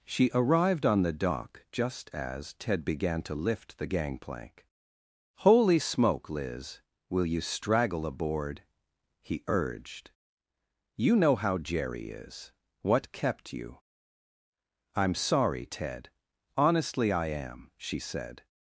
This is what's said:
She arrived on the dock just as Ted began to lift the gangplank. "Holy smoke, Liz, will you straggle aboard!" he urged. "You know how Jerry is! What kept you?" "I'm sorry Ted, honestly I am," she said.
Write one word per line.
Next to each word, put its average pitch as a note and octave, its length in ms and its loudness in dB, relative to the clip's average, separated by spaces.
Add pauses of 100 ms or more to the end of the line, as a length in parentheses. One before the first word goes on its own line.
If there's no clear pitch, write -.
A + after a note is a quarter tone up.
She - 300 2
arrived D#3+ 520 2
on G#2 180 4
the E2+ 100 2
dock D#2 580 -4
just - 380 -4
as C2+ 440 -8
Ted F#2+ 300 -2
began E2 400 -2
to - 120 -6
lift F#2+ 420 -4
the - 80 -6
gangplank. C#2+ 800 -6 (760)
"Holy G3+ 380 8
smoke, G#2 520 0
Liz, C2+ 500 -6 (300)
will F2+ 160 2
you E2 160 0
straggle G2+ 640 0
aboard!" D2+ 580 -4 (560)
he - 280 -6
urged. C2 640 -4 (840)
"You F#3 220 4
know D3+ 180 6
how G2 220 0
Jerry C2 520 -4
is! - 440 -14 (260)
What A2+ 320 0
kept - 400 -6
you?" A#1 280 -10 (1160)
"I'm F#2+ 180 2
sorry F2 520 0
Ted, B1+ 440 -8 (460)
honestly C#3+ 560 2
I E2 160 0
am," C2 480 -8
she - 240 -6
said. B1 440 -8 (200)